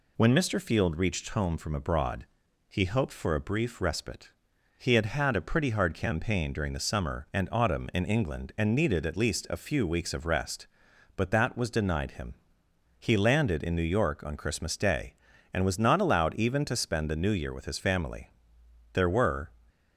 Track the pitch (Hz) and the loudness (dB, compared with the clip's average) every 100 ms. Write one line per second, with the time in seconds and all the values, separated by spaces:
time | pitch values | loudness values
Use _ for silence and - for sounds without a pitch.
0 | _ - 117 143 180 202 - 110 90 78 | _ 4 6 6 2 -4 0 2 2 2
1 | 90 - - 117 92 80 78 73 71 80 | 0 -2 -4 -2 0 -2 -4 -4 0 0
2 | 64 57 - _ _ _ _ - 90 127 | 0 -4 -14 _ _ _ _ 0 2 2
3 | 139 - 95 76 - 104 117 - 87 - | -2 -2 -2 -2 -2 -4 -4 -2 -2 -2
4 | - - - _ _ _ _ _ - 117 | -10 -14 -18 _ _ _ _ _ 4 4
5 | 104 135 143 104 - 170 143 107 90 80 | 4 -2 0 0 0 0 0 2 0 0
6 | 92 80 117 101 73 69 73 67 - 104 | -4 -2 0 0 -2 -2 -4 -4 -2 -2
7 | 82 62 - 98 92 113 113 69 64 90 | -2 -6 -4 -4 -2 0 0 0 -2 -4
8 | 87 110 85 65 65 - 107 123 165 85 | 0 0 0 -6 -8 -2 2 2 2 2
9 | 80 80 117 90 - 85 - 151 90 85 | 0 0 0 -2 -6 -8 -4 -2 0 0
10 | - 71 78 76 - - - _ _ _ | -2 -6 -2 -2 -2 -12 -14 _ _ _
11 | _ - 92 110 123 - 117 113 98 80 | _ -4 0 2 0 -2 -2 0 2 0
12 | 67 - 60 - _ _ _ _ _ _ | -2 -8 -12 -14 _ _ _ _ _ _
13 | - 107 107 151 139 78 82 85 82 98 | 2 4 6 4 4 0 0 0 2 2
14 | 87 73 76 71 78 - 80 - 101 69 | 0 -2 -8 -6 -6 -6 -6 0 0 0
15 | 52 _ _ - _ 92 92 90 113 165 | -4 _ _ -20 _ 0 0 4 4 4
16 | 190 92 80 - 113 139 147 123 - 80 | 4 2 2 0 0 0 -2 -4 -2 -2
17 | 76 78 95 104 69 65 - 71 98 92 | -2 0 0 0 -4 -8 -8 -4 0 0
18 | 73 58 - _ _ - - - _ - | -2 -8 -14 _ _ -20 -20 -20 _ 0
19 | 90 104 113 67 76 - _ _ _ | 2 2 0 -2 -8 -16 _ _ _